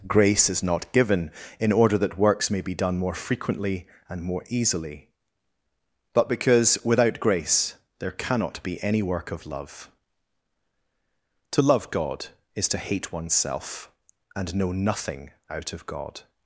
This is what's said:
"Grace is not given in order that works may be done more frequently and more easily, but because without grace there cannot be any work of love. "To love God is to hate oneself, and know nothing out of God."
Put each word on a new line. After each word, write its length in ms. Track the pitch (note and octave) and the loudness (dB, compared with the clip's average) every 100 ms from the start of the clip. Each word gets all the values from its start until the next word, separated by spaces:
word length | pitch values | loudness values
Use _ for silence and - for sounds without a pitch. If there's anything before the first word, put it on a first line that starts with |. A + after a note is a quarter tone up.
| - | 4
"Grace 420 | G#2+ G2+ G2+ - | 4 6 4 2
is 140 | F#2 | 2
not 280 | F#2 E2+ - | 0 -2 2
given 400 | B2 A2+ F#2+ D#2+ - - - | 2 4 2 0 -10 -20 -2
in 120 | A2 | 2
order 260 | G2+ A2+ G2+ | 6 6 4
that 200 | F#2+ F#2 | 0 2
works 320 | G#2 G2+ - | 2 2 -2
may 120 | G2 | -2
be 120 | F#2 | -4
done 240 | F2+ F#2 F2+ | -2 0 0
more 160 | F#2 | -2
frequently 760 | E2+ - B2+ - - G2+ F#2 - - _ | -4 -4 -4 -2 -2 -2 -4 -8 -20 _
and 140 | F#2 | -8
more 200 | F2 F2+ - | -4 -6 -4
easily, 600 | A#2+ A2+ F2 D#2+ D2 _ _ _ _ _ _ _ _ _ _ _ | -2 0 -2 -6 -12 _ _ _ _ _ _ _ _ _ _ _
but 140 | A#2 A#2 | 0 0
because 500 | A#2 - A#2+ A2+ - | 0 4 6 6 2
without 360 | A#2 A#2 A#2 - | 2 4 4 2
grace 560 | A2+ F#2 D2+ - - - _ _ | 0 0 0 0 0 -8 _ _
there 120 | F#2+ | -8
cannot 500 | - - B2 E2+ - | -6 -2 0 -2 -4
be 180 | F2+ F2 | -8 -4
any 180 | G2+ G#2+ | -2 -2
work 280 | F#2+ F2 - | -2 -4 -6
of 140 | D#2+ | -10
love. 460 | D#2 C#2+ C#2+ - - _ _ _ _ _ _ _ _ _ _ _ _ _ _ _ _ | -8 -10 -10 -16 -20 _ _ _ _ _ _ _ _ _ _ _ _ _ _ _ _
"To 100 | - | 2
love 300 | C#3 B2 - | 4 4 2
God 360 | F#2+ D2 C#2 - _ _ | -4 -4 -6 -12 _ _
is 120 | - - | -4 -4
to 80 | G2 | -4
hate 340 | - G2 - | -2 -4 -4
oneself, 800 | E2+ E2 - - C2 - - - _ _ _ _ | -8 -2 0 0 -4 -8 -14 -16 _ _ _ _
and 200 | G2 F2+ | -6 -4
know 160 | F#2 F#2 | -2 -2
nothing 600 | F#2 G2+ G#2 - C#2 C#2+ _ _ | 0 -2 -2 -6 -10 -14 _ _
out 240 | D#2+ D#2 | -8 -8
of 120 | E2+ | -10
God." 360 | - D#2 C#2+ - _ _ | -10 -10 -10 -12 _ _